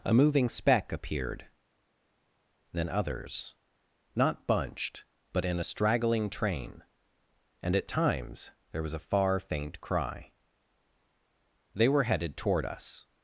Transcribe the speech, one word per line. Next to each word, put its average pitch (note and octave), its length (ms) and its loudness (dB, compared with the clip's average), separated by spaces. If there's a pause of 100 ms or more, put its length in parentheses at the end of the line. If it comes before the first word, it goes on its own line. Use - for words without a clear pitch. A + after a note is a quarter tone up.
A G#2+ 120 4
moving C#3 340 6
speck - 420 2
appeared, C2+ 540 -4 (1300)
then E2+ 160 -2
others, C#2+ 680 -4 (600)
not C#3 320 0
bunched, - 560 -2 (280)
but F2+ 120 0
in F2 160 0
a F2 40 -2
straggling A2+ 680 2
train, E2 540 -4 (800)
and F2+ 140 2
at - 140 0
times D2+ 640 -2 (200)
there D#2+ 100 -4
was D#2 120 -2
a D#2 120 -8
far F#2+ 360 2
faint D2 400 -6
cry. - 500 -4 (1400)
They A2+ 140 6
were C#3 140 4
headed E2 340 0
toward F2 280 0
us - 420 -6 (160)